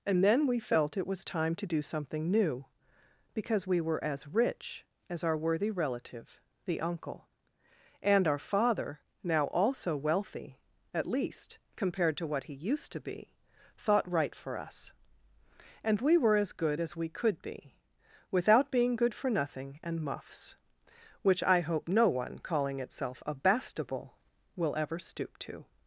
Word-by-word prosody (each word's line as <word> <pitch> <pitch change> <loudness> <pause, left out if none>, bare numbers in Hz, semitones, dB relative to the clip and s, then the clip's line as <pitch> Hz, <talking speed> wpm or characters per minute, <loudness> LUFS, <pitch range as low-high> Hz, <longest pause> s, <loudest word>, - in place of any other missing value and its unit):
And 190 -2 +3
then 240 +9 +6
we 245 -1 +2
felt 160 -6 +1
it 185 - -1
was 195 -1 -3
time 165 -3 -1
to 205 +3 -5
do 160 -3 +1
something 155 +2 -3
new, 160 - +2 0.7
because 215 -3 -1
we 180 -2 +3
were 160 -1 -1
as 145 -1 -3
rich 230 +11 -1 0.2
as 175 -1 -4
our 160 -1 +2
worthy 165 +6 0
relative, 125 - -5 0.3
the 170 - -1
uncle, 170 +1 -5 0.7
and 200 -3 +5
our 145 -1 +2
Father, 200 -5 0 0.2
now 155 -4 +2
also 185 - +1
wealthy, 160 +9 -2 0.4
at - - 0
least, - - -3 0.2
compared 175 -6 +1
to 165 - -3
what 140 -3 -2
he 145 - -9
used 195 - -2
to - - -6
be, - - -10 0.4
thought 210 -4 +3
right 160 -5 +1
for - - -7
us; - - -5 0.9
and 215 -2 +2
we 305 +8 +6
were 220 -8 +5
as 205 -3 +1
good 155 0 0
as 170 0 -2
we 165 0 -2
could 220 +6 0
be - - -11 0.6
without 215 +9 +6
being 245 -1 +3
good 240 0 +2
for 265 - -2
nothing 140 - -3
and 165 -1 -3
muffs, 140 -3 -4 0.7
which 185 -2 +4
I 185 -2 +5
hope 165 -1 -2
no 220 +3 +6
one 125 -3 -4
calling 140 -5 -1
itself 125 -1 -5
a 150 - -2
Bastable 190 - 0 0.4
will 165 -6 -1
ever 155 +2 -2
stoop - - -7
to. - - -10
170 Hz, 160 wpm, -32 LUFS, 155-210 Hz, 0.9 s, then